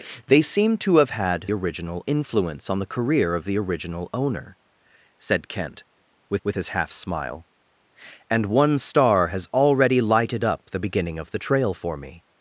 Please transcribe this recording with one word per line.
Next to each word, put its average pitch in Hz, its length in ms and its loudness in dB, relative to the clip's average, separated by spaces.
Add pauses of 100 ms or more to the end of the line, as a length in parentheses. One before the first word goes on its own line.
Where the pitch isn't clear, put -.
(260)
"They 143 140 8
seem 214 360 2
to 185 200 4
have 143 140 6
had 92 400 -2
original 87 560 -4
influence 107 600 -2
on 98 120 -2
the 95 120 -6
career 120 420 0
of 85 100 -4
the 98 120 -2
original 87 560 -4
owner," 120 440 -4 (600)
said - 320 -2
Kent, 73 360 -8 (440)
with 101 140 -2
with 101 140 -4
his 92 140 -4
half 85 220 -2
smile. 78 540 -8 (840)
"And 113 160 2
one 139 320 2
star 107 500 2
has 90 240 -6
already 131 480 4
lighted 113 460 0
up - 240 -2
the 95 100 -6
beginning 87 400 -2
of 78 120 -10
the - 80 -4
trail 131 340 0
for 82 240 -6
me." 69 260 -16 (160)